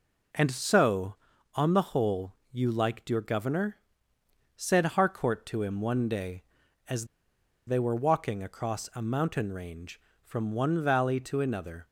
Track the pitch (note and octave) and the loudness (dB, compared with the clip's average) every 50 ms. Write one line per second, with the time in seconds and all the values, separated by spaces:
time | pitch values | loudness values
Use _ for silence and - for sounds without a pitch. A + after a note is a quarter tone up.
0 | _ _ _ _ _ _ - - D3+ C3+ B2+ - - - - G3 D#3 A2+ G2+ F#2+ | _ _ _ _ _ _ 0 0 0 0 0 -4 0 4 6 6 6 6 4 2
1 | F#2 F#2+ - _ _ _ _ _ _ _ - - D3 D#3+ F3+ G3 F3 - - C#3+ | -2 -6 -10 _ _ _ _ _ _ _ -4 0 2 4 4 2 2 2 0 0
2 | A2+ G#2+ G2 F#2 F#2+ F#2 - _ _ _ B2+ B2 B2 A#2+ A2+ A2+ A2 A2+ A#2 - | 2 2 0 -2 -4 -8 -14 _ _ _ -4 -2 0 0 2 2 0 0 -2 -6
3 | _ - A#2+ A2+ G#2+ - A2+ G#2+ G#2 C3 D3 F3 G3+ G#3 G#3 _ _ _ _ _ | _ -2 -2 -2 0 -2 -4 -2 0 -2 -2 0 -2 -4 -6 _ _ _ _ _
4 | _ _ _ _ _ _ _ _ _ _ _ - - - F#3+ F3+ E3+ D#3+ - G3 | _ _ _ _ _ _ _ _ _ _ _ -10 0 4 4 4 4 4 4 4
5 | F#3+ F#3 - - - B2 A2 - _ - - A2+ G#2 G2 G2 G2+ G#2 A2+ A#2+ B2+ | 2 2 2 0 0 0 0 -2 _ -6 -4 -2 -2 -2 -2 -2 0 0 0 0
6 | A#2+ A2 A2 G2+ F#2+ F#2 F2+ F#2 _ _ _ _ _ _ _ _ _ - C3 A#2 | 0 0 0 -2 -4 -6 -8 -12 _ _ _ _ _ _ _ _ _ -6 -6 -6
7 | A2+ - _ _ _ _ _ _ _ _ _ _ _ A#2+ B2+ B2+ A#2+ A#2+ A#2 A#2 | -6 -8 _ _ _ _ _ _ _ _ _ _ _ -2 0 0 2 2 0 2
8 | B2+ D#3 D#3+ D3+ - - G#2+ G2 F#2+ F#2+ - - B2 A2+ A2 G#2 - - - B2 | 2 2 2 2 0 -6 -6 -4 -8 -10 -8 -6 -4 -4 -4 -4 -6 -10 -8 -6
9 | A2+ A2 B2+ C#3 D#3 D#3 - - G#2+ G2 F#2+ F#2 F2+ F2 E2 E2 F2 E2 - _ | -4 -2 -2 0 -2 -2 -2 -2 -4 -4 -6 -8 -8 -10 -12 -12 -14 -16 -16 _
10 | _ _ _ _ _ - - A#2+ A2 G#2+ G#2+ A2+ C3 D3+ E3 E3+ D3+ C#3+ C3+ B2+ | _ _ _ _ _ -8 -4 -4 -2 -2 -2 0 0 0 0 0 2 2 4 4
11 | B2+ B2+ C3 C3 B2+ - - C#3 C#3 C3+ A2+ F#2+ E2+ F2 E2 E2+ - _ | 4 2 0 -2 -4 -4 -2 -2 0 -2 -2 -4 -6 -10 -12 -14 -14 _